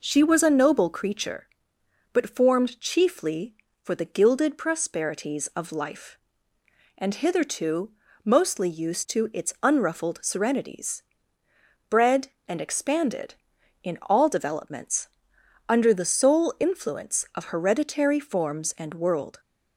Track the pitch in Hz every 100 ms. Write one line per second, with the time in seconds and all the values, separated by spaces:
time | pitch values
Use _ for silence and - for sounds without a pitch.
0 | - 285 302 320 320 277 269 277 175 -
1 | 196 208 - - _ _ _ _ _ _
2 | _ 240 233 - 254 254 247 - - -
3 | 359 - 156 156 226 _ _ _ - -
4 | 165 - 214 262 311 294 320 320 - 165
5 | 156 151 151 147 - - 165 156 147 -
6 | - - _ _ _ _ _ _ _ _
7 | 196 196 320 359 285 - 160 165 208 _
8 | _ _ 214 262 370 - 180 160 165 175
9 | - 226 220 185 - - 247 294 175 170
10 | 170 160 - 185 214 262 - - - -
11 | _ _ _ _ _ _ _ _ _ 220
12 | 240 269 262 _ - 175 160 - - 311
13 | 294 - - _ _ _ _ _ - 165
14 | - 202 302 180 143 156 - 139 - -
15 | - _ _ _ _ _ - 233 226 185
16 | 175 - 262 311 339 - 311 381 226 -
17 | - - - - - 170 180 233 294 -
18 | 285 294 - 190 151 156 156 - 160 165
19 | 175 160 - - _ _ _